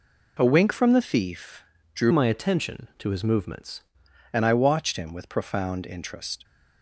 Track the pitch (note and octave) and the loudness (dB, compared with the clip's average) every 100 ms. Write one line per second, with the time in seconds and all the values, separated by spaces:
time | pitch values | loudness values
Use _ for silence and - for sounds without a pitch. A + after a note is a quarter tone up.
0 | _ _ _ - B2 D3+ G#3 - A#3+ B3 | _ _ _ 0 4 6 4 2 4 4
1 | - B2 F#2 F2 - - _ _ _ - | 2 0 0 -8 -16 -20 _ _ _ 0
2 | A#2 D#3 A#2+ A2 G3 F#3 - - B2 _ | 2 4 2 0 0 -2 -4 -10 -18 _
3 | G#2+ G2 G#2+ A2+ G2 - - - _ _ | -4 -2 0 0 -2 -14 -16 -20 _ _
4 | _ _ _ A#2 A2+ A#2+ C3+ D#3 - - | _ _ _ 0 2 4 2 2 -4 -6
5 | D#2+ E2+ - - - G2+ F#2 F#2 - F2+ | -8 -12 -6 -6 -4 -4 -4 -6 -8 -10
6 | - - - - - _ _ _ | -12 -12 -12 -14 -16 _ _ _